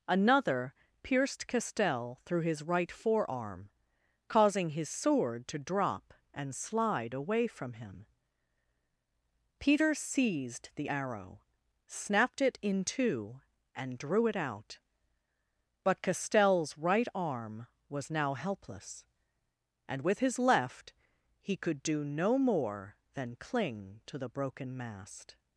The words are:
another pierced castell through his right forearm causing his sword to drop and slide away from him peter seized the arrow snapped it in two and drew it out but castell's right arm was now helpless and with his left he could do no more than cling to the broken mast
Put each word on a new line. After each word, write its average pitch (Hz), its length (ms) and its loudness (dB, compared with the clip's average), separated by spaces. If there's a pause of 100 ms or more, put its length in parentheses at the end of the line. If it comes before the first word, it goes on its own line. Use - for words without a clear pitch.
another 185 640 4 (300)
pierced - 440 0
castell 135 760 -2
through 175 160 0
his 156 220 0
right 175 280 0
forearm 117 760 -2 (580)
causing 202 440 4
his 147 180 -4
sword 139 580 0
to 151 120 -6
drop 147 540 -2 (200)
and 139 220 -8
slide 185 580 -2
away 208 340 0
from 135 260 -8
him 107 320 -14 (1500)
peter 302 340 4
seized 156 840 -2
the 147 140 -4
arrow 113 540 -6 (460)
snapped - 540 0
it 262 200 2
in 190 240 0
two 131 560 -2 (320)
and 127 240 -6
drew 196 300 2
it 208 80 -2
out 123 440 -6 (1040)
but 185 180 2
castell's 190 760 2
right 180 380 2
arm 117 520 -4 (220)
was 143 220 -6
now 147 220 0
helpless - 720 -8 (840)
and 135 140 -2
with 180 180 4
his 262 180 2
left 233 560 2 (460)
he 196 160 -4
could 156 260 -2
do 151 220 0
no 160 340 2
more 120 600 0 (160)
than 127 240 -6
cling 113 680 -4
to - 120 -12
the 127 120 -6
broken 131 460 -6
mast 113 640 -12 (180)